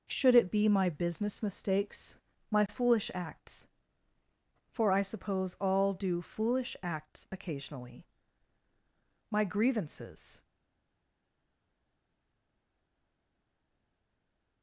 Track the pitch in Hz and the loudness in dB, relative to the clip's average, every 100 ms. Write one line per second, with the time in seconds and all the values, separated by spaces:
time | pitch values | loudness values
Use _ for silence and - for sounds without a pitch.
0 | _ - 262 240 185 208 208 202 185 151 | _ 2 6 6 6 2 4 4 2 0
1 | 170 170 208 - 202 - - 190 208 - | -2 -2 -6 -4 -6 -4 0 0 0 -8
2 | - - _ _ _ 208 208 - 240 226 | -14 -16 _ _ _ 0 0 2 4 4
3 | - 180 170 - - - - _ _ _ | 2 -6 -8 -10 -16 -18 -18 _ _ _
4 | _ _ _ _ _ _ _ - 220 190 | _ _ _ _ _ _ _ 0 2 4
5 | 196 202 - 190 185 - 190 196 196 190 | 0 -6 -4 -2 -2 -2 0 2 2 0
6 | 190 175 - - 220 254 240 - 180 156 | -2 -2 -4 -2 0 0 -2 -6 -6 -6
7 | - - - 185 185 139 - 135 123 127 | -8 -20 -12 -10 -6 -6 -6 -10 -12 -16
8 | - _ _ _ _ _ _ _ _ _ | -20 _ _ _ _ _ _ _ _ _
9 | _ _ _ 208 202 202 240 226 156 - | _ _ _ -2 0 2 2 2 -4 -10
10 | 92 - - - _ _ _ _ _ _ | -14 -12 -14 -16 _ _ _ _ _ _
11 | _ _ _ _ _ _ _ _ _ _ | _ _ _ _ _ _ _ _ _ _
12 | _ _ _ _ _ _ _ _ _ _ | _ _ _ _ _ _ _ _ _ _
13 | _ _ _ _ _ _ _ _ _ _ | _ _ _ _ _ _ _ _ _ _
14 | _ _ _ _ _ _ | _ _ _ _ _ _